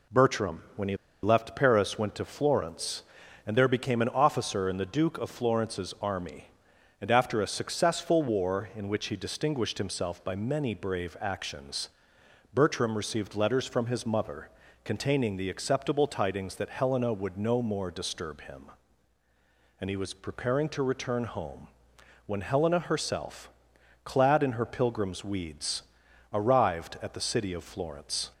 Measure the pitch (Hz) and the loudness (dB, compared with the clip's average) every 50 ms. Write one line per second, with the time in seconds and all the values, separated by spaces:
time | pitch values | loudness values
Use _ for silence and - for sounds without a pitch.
0 | _ _ 101 123 131 131 - - 104 90 80 82 - - - - 101 98 98 - | _ _ 6 8 8 8 6 0 -2 -2 -4 -8 -14 -14 -8 -6 -4 -4 -4 -4
1 | _ _ _ _ - 101 113 113 - - - - 147 127 117 104 98 - - - | _ _ _ _ 6 6 6 6 6 -2 0 4 6 8 8 8 6 4 0 -2
2 | 107 101 - - 95 - - - 139 147 139 104 85 82 82 - - - - - | -2 -2 -2 -6 -8 -8 -4 0 2 2 4 2 0 -2 -8 -8 -8 -8 -8 -10
3 | - - - - - - - - _ 107 110 127 131 131 131 123 - 135 120 117 | -12 -18 -20 -20 -20 -20 -20 -12 _ 2 4 6 6 6 4 2 2 0 2 2
4 | 117 117 - 127 143 151 - 135 113 - - 101 95 95 92 95 95 92 95 143 | 2 2 4 4 4 4 4 2 -4 -2 -2 0 0 0 0 -2 -4 -2 0 0
5 | 160 160 - - 117 - - - 123 117 113 113 110 107 - - 92 87 - - | 0 0 0 -4 -6 -6 -4 0 0 2 2 2 0 -2 -4 -6 -6 -8 -8 -4
6 | 107 101 98 92 90 90 - - - - _ _ _ _ _ _ _ _ _ _ | -4 -2 -2 -2 -4 -8 -10 -14 -18 -20 _ _ _ _ _ _ _ _ _ _
7 | 104 101 117 123 127 - - 110 98 - - - - - - - 180 170 165 - | 0 4 6 4 6 4 0 0 0 0 -2 -6 -6 -6 -2 2 2 2 2 0
8 | - - 170 165 151 123 110 98 90 92 95 98 110 101 - 110 101 101 104 104 | 0 2 2 2 2 2 0 0 0 0 -2 -2 -4 -6 -10 -10 -4 -4 -4 -4
9 | - - 110 92 90 92 - - - 151 156 131 107 - - - 101 92 - - | -2 -4 -6 -6 -6 -8 -4 -2 -2 -2 0 -2 -2 -4 -2 -6 -6 -6 -4 -4
10 | 95 87 85 - - 95 92 98 107 123 147 156 147 120 101 90 - 98 92 90 | -4 -4 -6 -6 -6 -6 -4 -4 -2 -2 -2 -2 -2 -4 -4 -4 -4 -4 -2 -2
11 | 87 85 - - 107 101 95 - - - - 73 69 69 - - - - _ _ | -4 -6 -8 -6 -6 -6 -4 -4 -6 -10 -10 -12 -12 -10 -8 -8 -8 -8 _ _
12 | _ _ _ _ _ - - _ _ _ - 127 143 160 - - 123 113 110 107 | _ _ _ _ _ -20 -20 _ _ _ 4 4 4 4 4 0 0 0 0 -2
13 | 101 - - 113 101 - - 104 104 107 123 131 127 - - 127 117 120 123 110 | -4 -2 -2 -2 -4 -2 0 0 2 2 2 0 -2 0 -2 -2 0 0 -4 -4
14 | - 117 110 110 101 - 71 78 - - - - - - - _ _ - 113 101 | -2 0 0 0 -2 -2 -8 -12 -14 -16 -20 -20 -20 -20 -20 _ _ -6 -4 -2
15 | - 139 143 139 123 107 98 92 95 92 87 - - - 143 - - - 147 143 | 0 2 2 2 2 0 -2 -2 -4 -4 -4 -6 -2 0 0 0 0 -2 2 2
16 | 147 139 - - 107 95 92 98 95 92 - - 104 - - - 135 131 135 127 | 2 0 2 0 0 0 0 -2 -6 -6 -6 -6 -8 -8 -2 0 0 2 2 2
17 | 120 120 113 95 98 95 90 98 104 113 120 123 120 110 104 98 95 90 82 92 | 0 0 0 -2 -4 -4 -4 -2 0 2 2 2 2 0 -2 -2 -4 -6 -6 -6
18 | 85 - - - 90 78 73 71 - - 69 67 69 - - _ _ _ _ _ | -8 -8 -6 -6 -8 -8 -8 -12 -14 -16 -16 -16 -18 -20 -20 _ _ _ _ _
19 | _ _ _ _ _ _ _ _ _ _ _ _ _ _ _ _ 98 95 98 98 | _ _ _ _ _ _ _ _ _ _ _ _ _ _ _ _ -6 -4 -2 -4
20 | 98 - - - - 101 - - - 123 127 143 156 151 - 151 135 127 131 - | -4 -6 -8 -10 -10 -10 -10 -4 -2 0 0 0 0 -2 -2 -2 0 0 -2 -2
21 | - 131 123 120 120 104 - 101 82 71 67 64 - - _ _ _ _ _ - | -2 -4 -2 -2 -2 -4 -6 -8 -8 -8 -12 -14 -18 -20 _ _ _ _ _ -20
22 | - - - - _ - 104 101 90 - 135 139 156 170 170 175 165 - 160 147 | -20 -20 -20 -20 _ -6 -4 -4 -2 0 2 2 4 4 2 0 0 -2 -2 -2
23 | - - - 82 - - - - - - - _ _ _ _ _ _ _ - _ | 0 -2 -4 -4 -4 -8 -12 -16 -20 -20 -20 _ _ _ _ _ _ _ -20 _
24 | _ - - 131 131 135 147 151 143 135 117 120 113 - - - 127 120 117 113 | _ -2 4 4 6 6 6 6 4 2 0 -2 -4 -4 0 0 0 0 2 0
25 | 101 95 87 - - 98 101 95 87 80 73 73 - - - - - _ _ _ | -2 -2 -4 -6 -4 -4 -4 -2 -4 -6 -8 -8 -6 -6 -6 -6 -8 _ _ _
26 | _ _ - - - _ - 104 104 120 131 131 113 95 85 82 - - - - | _ _ -20 -20 -14 _ -2 0 4 6 6 6 6 4 2 -2 -6 -10 -10 -10
27 | - 101 - 110 - - - 127 104 95 87 85 - - - 98 90 80 71 69 | -10 -8 -6 -6 -6 0 0 0 0 0 -4 -6 -8 -8 -8 -8 -8 -8 -8 -12
28 | - - - - - - - - | -8 -6 -6 -6 -6 -6 -10 -20